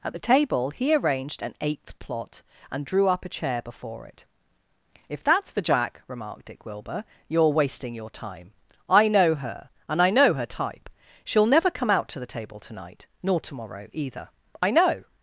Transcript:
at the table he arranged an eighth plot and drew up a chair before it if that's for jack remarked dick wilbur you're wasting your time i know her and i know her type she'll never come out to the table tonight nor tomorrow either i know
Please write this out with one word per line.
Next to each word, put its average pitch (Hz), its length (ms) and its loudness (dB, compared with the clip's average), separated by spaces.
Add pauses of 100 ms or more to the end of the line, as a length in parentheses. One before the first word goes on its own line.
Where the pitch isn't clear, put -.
at - 120 -8
the 175 60 -8
table 240 500 2
he 269 260 0
arranged 143 460 -2
an 117 180 -8
eighth - 400 -6
plot - 420 -8 (300)
and 143 140 -6
drew 190 240 2
up 180 160 -2
a - 40 -10
chair 127 320 -4
before 117 460 -12
it - 180 -20 (840)
if - 160 -10
that's 349 260 2
for - 80 -2
jack 139 480 0
remarked 107 380 -10
dick - 200 -16
wilbur 110 380 -8 (240)
you're 160 220 4
wasting 139 460 0
your 110 140 -10
time 92 440 -12 (340)
i 208 220 6
know 180 260 6
her 135 340 -10 (200)
and 156 120 0
i 180 80 6
know 220 260 6
her 131 100 -4
type - 440 -8 (360)
she'll 214 220 4
never 269 220 4
come 233 200 -2
out 190 200 2
to - 100 -8
the 123 140 -10
table 107 280 -10
tonight 95 460 -14 (140)
nor 180 200 0
tomorrow 104 500 -10
either 131 380 -6 (340)
i 190 80 0
know 269 320 2 (200)